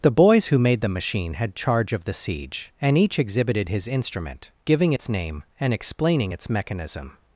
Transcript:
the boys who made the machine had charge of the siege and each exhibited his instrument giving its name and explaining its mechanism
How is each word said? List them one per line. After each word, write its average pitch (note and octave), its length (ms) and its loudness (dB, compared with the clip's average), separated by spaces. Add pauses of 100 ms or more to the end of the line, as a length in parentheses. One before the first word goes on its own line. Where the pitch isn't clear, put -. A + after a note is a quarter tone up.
the D3+ 60 6
boys G3+ 380 6
who C#3+ 100 4
made B2 240 4
the G#2+ 80 0
machine F2+ 460 -4
had G2+ 200 -6
charge A#2 380 0
of G2+ 120 -6
the F#2+ 80 -4
siege - 680 -6
and C#3 160 2
each G3 220 2
exhibited G#2+ 500 -2
his G2 180 -4
instrument G2 640 -6 (160)
giving D#3 280 4
its - 180 -2
name E2 340 -4 (160)
and C3 140 0
explaining C#3 600 0
its E2 200 -10
mechanism E2 640 -6 (200)